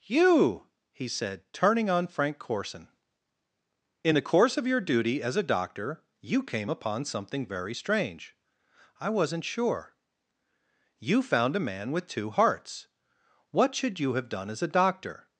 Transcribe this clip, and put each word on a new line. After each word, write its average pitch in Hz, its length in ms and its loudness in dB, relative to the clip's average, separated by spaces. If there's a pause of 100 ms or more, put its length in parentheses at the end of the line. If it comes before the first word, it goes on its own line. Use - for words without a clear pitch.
"You," 262 600 4 (260)
he 127 160 -8
said, 98 360 -6 (100)
turning 220 340 2
on 180 200 2
Frank 147 320 -4
Corson. 95 480 -8 (1160)
"In 160 120 4
the 147 80 6
course 202 360 4
of 262 80 -2
your 254 140 0
duty 123 420 0
as 123 140 -4
a 170 160 -2
doctor, 101 520 -4 (180)
you 175 200 -2
came 113 300 -4
upon 113 340 -4
something 113 440 -6
very 95 260 -6
strange." 123 640 -4 (640)
"I 147 80 -6
wasn't 165 380 -2
sure!" 185 500 -4 (1040)
"You 165 220 2
found 127 340 0
a 190 100 -2
man 104 280 -6
with 180 140 -4
two 107 240 -4
hearts. - 580 0 (600)
What 247 220 2
should 220 240 -4
you 135 180 0
have 117 200 -4
done 95 140 -6
as 110 120 -6
a 170 60 -2
doctor? 180 600 0 (100)